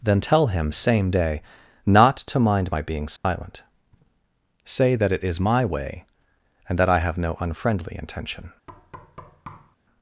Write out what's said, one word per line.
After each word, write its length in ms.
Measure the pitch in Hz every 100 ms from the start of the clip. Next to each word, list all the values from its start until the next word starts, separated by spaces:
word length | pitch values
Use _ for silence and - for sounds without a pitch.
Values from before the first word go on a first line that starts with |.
"Then 200 | 107 101
tell 260 | - 156 135
him 240 | 87 78
same 400 | - - 113 95
day 300 | 90 80 78 - - - _ -
not 320 | 101 123 -
to 220 | - 135
mind 320 | 113 101 90
my 120 | 80
being 260 | 78 78 76
silent. 560 | - 95 82 90 - _ _ _ _ _ _ _ _ _ _
Say 300 | - - 127
that 160 | 123 101
it 120 | 92
is 180 | 92 90
my 240 | 98 123
way, 420 | 117 73 69 - _ _ _ _ _ _ -
and 100 | 90
that 120 | 90
I 80 | 87
have 180 | 85 85
no 200 | 82 80
unfriendly 560 | 85 80 120 101 87 85
intention." 540 | - - - - 85 _ - - _ - - - - _ - - _ _ _ _